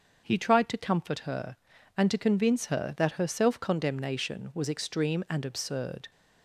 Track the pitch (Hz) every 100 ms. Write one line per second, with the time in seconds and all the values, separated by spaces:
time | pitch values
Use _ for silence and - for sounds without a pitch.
0 | _ _ - 214 - 233 233 - - 180
1 | - 147 - 135 - 127 _ - _ -
2 | 196 214 220 202 226 240 - 147 - 143
3 | 160 - 175 - 247 - - 170 151 135
4 | 135 131 - 123 135 165 143 151 - 165
5 | 151 160 - 156 135 - - 135 123 -
6 | - _ _ _